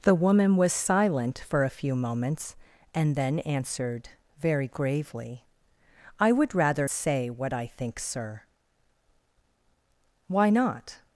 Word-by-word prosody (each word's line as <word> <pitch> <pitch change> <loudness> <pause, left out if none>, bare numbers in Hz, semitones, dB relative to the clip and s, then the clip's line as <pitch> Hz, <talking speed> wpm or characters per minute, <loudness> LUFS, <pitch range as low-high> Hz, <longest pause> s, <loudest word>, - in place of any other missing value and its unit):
The 195 -1 +7
woman 195 +2 +5
was 180 -1 +4
silent 180 - +1
for 145 -4 +2
a 135 - +1
few 135 0 -4
moments, 125 +4 -3 0.4
and 155 -2 +1
then 140 +3 -1
answered 130 -5 -4 0.3
very 145 -4 0
gravely, 125 -3 -5 0.7
"I 215 +2 +6
would 275 -2 +2
rather 145 -4 +2
say 135 -4 -1
what 130 +2 -6
I 120 -2 -4
think, 120 -1 -9
sir." 110 -4 -7 1.9
"Why 205 +2 +4
not?" 245 +3 0
140 Hz, 125 wpm, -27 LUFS, 125-180 Hz, 1.9 s, The